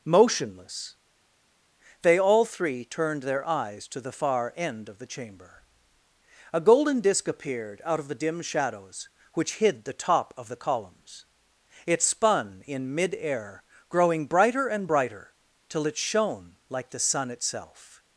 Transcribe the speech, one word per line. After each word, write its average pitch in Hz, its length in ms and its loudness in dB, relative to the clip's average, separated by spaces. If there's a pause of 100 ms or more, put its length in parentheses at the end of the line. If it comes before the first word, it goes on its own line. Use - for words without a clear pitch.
Motionless, 156 920 2 (1080)
they 175 160 8
all 208 260 6
three 135 400 -4
turned 156 380 -4
their 135 240 -4
eyes 113 420 -4
to 139 120 -10
the 127 120 -10
far 127 420 -2
end 113 360 -8
of 98 80 -20
the 123 80 -14
chamber. 98 560 -16 (920)
A 170 80 0
golden 254 400 6
disk 190 260 2
appeared 117 560 -6
out 160 160 -2
of 139 100 -8
the 147 60 -6
dim 160 280 -4
shadows 107 680 -6 (240)
which - 240 -2
hid 160 280 2
the 135 100 -10
top 156 420 0
of 117 120 -14
the 120 120 -10
columns; 107 640 -6 (600)
it 170 160 2
spun 113 640 0
in 131 280 -6
mid 180 240 -2
air, 113 460 -6 (240)
growing 170 380 2
brighter 233 420 2
and 208 180 -4
brighter 131 520 0 (320)
till 156 180 -2
it 151 100 -2
shone 120 600 -2 (120)
like 127 220 -8
the 131 80 -12
sun 131 320 -2
itself. - 720 -10 (140)